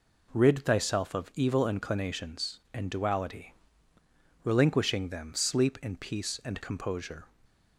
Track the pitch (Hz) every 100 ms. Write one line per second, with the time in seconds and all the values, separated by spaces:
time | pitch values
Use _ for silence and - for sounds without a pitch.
0 | _ _ _ 113 131 139 - 107 - 104
1 | 92 95 90 - 127 131 113 98 - 104
2 | 95 87 80 82 - - _ 120 98 95
3 | 104 98 90 98 - _ _ _ _ _
4 | _ _ _ _ - 113 151 139 - 104
5 | 92 87 78 - - 127 131 - 113 92
6 | - 107 - - - 98 - 98 - 90
7 | - 78 - _ _ _ _